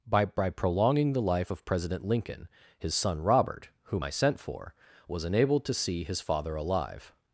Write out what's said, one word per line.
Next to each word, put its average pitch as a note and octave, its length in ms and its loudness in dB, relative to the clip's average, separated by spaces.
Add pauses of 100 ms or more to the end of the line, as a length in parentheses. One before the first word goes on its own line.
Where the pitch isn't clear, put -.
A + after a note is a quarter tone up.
By G#2 180 4
by G2 240 0
prolonging A#2 640 2
the C3 80 0
life F2+ 320 0
of F#2 140 -8
President F2 400 -2
Lincoln, G#2+ 420 -2 (300)
his D#2+ 180 -4
son E2+ 260 0
Robert, A2 480 2 (140)
whom F2 220 -4
I C#2+ 80 -4
sent - 280 0
for, - 360 -10 (320)
was E2+ 160 -4
enabled C3 420 2
to - 80 -2
see F2 300 -2
his F2 180 -4
father D#2 340 -2
alive. D#2 600 -4 (200)